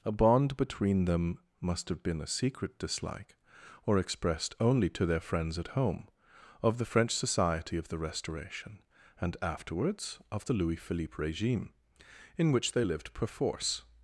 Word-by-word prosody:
A 110 - -1
bond 120 +6 +6
between 100 -8 +2
them 85 0 +1 0.2
must 90 -1 -3
have - - -4
been 80 -3 -2
a - - -8
secret 130 +1 -2
dislike - - -5 0.5
or 100 -3 +5
expressed 90 - -1
only 120 +2 +5
to 95 - 0
their 85 -2 +2
friends 80 0 -2
at 85 - -6
home - - 0 0.6
of 115 0 +4
the 120 - -1
French 115 +1 +4
society 85 -9 +2
of 80 -1 -5
the 80 - -5
Restoration, 80 +5 -7 0.4
and 85 -1 -3
afterwards 195 - -3
of 105 0 -5
the - - +1
Louis 85 -6 +1
Philippe 85 -2 -5
regime, 90 - -1 0.6
in 165 -2 +5
which 120 -3 +3
they 120 - +3
lived 80 -8 -2
perforce. - - -1
95 Hz, 160 wpm, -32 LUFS, 85-115 Hz, 0.6 s, bond